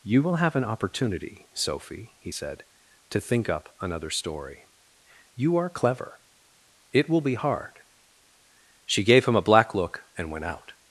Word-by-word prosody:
"You 125 +7 +4
will 175 +1 0
have 165 -3 +2
an 135 - +2
opportunity, 115 -2 -4
Sophie," - - -5
he - - -12
said, - - -8 0.5
"to - - -1
think 120 -3 -1
up - - -4
another 80 -4 -6
story. - - -6 0.7
You 155 +7 +2
are 175 +1 0
clever 125 -7 -2 0.7
it 140 +5 +4
will 165 0 +3
be 135 -4 0
hard." 110 - -3 1.1
She 105 - +2
gave 120 +4 +8
him 120 - +3
a 105 - +5
black 110 +1 +6
look - - -3
and 80 -3 -6
went 80 0 -8
out. 85 -2 -9
120 Hz, 160 wpm, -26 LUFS, 105-145 Hz, 1.1 s, gave